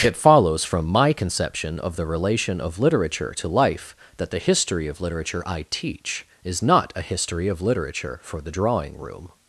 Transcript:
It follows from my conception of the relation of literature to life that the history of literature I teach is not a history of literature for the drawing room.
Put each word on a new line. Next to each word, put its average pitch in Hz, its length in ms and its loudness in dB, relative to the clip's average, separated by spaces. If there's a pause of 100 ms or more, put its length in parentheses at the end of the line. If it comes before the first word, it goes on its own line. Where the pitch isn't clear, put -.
It 110 120 2
follows 107 480 6
from 82 240 0
my 123 260 4
conception 82 680 -4
of 87 160 -4
the 82 120 -4
relation 92 520 0
of 82 200 -6
literature 113 560 0
to - 120 -6
life 95 480 0 (220)
that 90 140 -4
the 87 80 -4
history 90 480 0
of 73 120 -8
literature 82 460 -4
I 82 240 -6
teach - 560 -6 (180)
is 90 200 -4
not 147 320 4
a 85 80 -4
history 87 440 -2
of 90 140 -2
literature 76 640 -2
for - 180 -8
the 78 100 -10
drawing 90 480 0
room. 69 340 -14 (160)